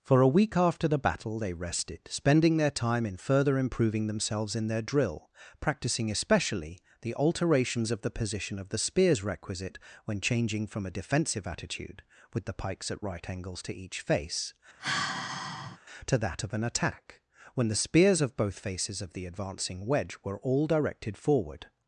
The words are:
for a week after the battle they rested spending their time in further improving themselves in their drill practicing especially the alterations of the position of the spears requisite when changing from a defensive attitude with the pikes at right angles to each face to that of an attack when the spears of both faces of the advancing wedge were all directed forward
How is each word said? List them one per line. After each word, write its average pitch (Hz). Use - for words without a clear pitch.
for 131
a 131
week 180
after 175
the 147
battle 107
they 104
rested 85
spending 160
their 151
time 117
in 95
further 139
improving 113
themselves 107
in 113
their 113
drill 110
practicing 120
especially 98
the 113
alterations 135
of 120
the 123
position 104
of 98
the 110
spears 170
requisite 95
when 107
changing 107
from 98
a 92
defensive 113
attitude -
with 104
the 92
pikes -
at 98
right 92
angles 92
to 82
each 90
face -
to 135
that 104
of 98
an 110
attack -
when 120
the 107
spears 180
of 135
both 104
faces 95
of 95
the 92
advancing 92
wedge 110
were 98
all 135
directed 147
forward 87